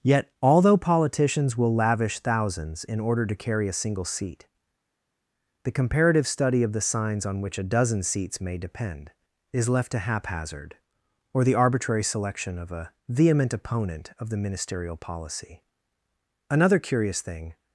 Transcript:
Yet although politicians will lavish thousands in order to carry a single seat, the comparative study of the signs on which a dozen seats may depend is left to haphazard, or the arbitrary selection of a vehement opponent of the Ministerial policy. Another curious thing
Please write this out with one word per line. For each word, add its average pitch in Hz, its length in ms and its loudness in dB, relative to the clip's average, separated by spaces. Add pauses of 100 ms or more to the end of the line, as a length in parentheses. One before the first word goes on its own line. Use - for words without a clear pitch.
Yet 135 280 2 (100)
although 180 360 8
politicians 147 800 2
will 117 180 4
lavish 113 440 2
thousands 87 640 -2
in 110 180 -6
order 117 260 0
to 104 80 -2
carry 107 340 -2
a 92 40 -4
single 98 320 -4
seat, - 420 -8 (1160)
the 123 80 -2
comparative 151 560 2
study 127 360 2
of 107 100 0
the 107 80 -2
signs 107 440 -2
on 98 160 -4
which 98 160 -6
a 98 60 -4
dozen 113 400 0
seats - 360 -6
may 90 180 -6
depend 85 540 -10 (400)
is 120 180 0
left 123 220 0
to 117 80 -2
haphazard, 82 760 -6 (580)
or 127 100 2
the 123 120 4
arbitrary 123 480 2
selection 98 540 -6
of 87 140 -10
a 85 200 -10 (180)
vehement 143 440 4
opponent 98 640 -4
of 110 120 -10
the 110 80 -4
Ministerial 92 580 -6
policy. - 680 -12 (840)
Another 175 300 4
curious 107 420 -2
thing 80 340 -12 (180)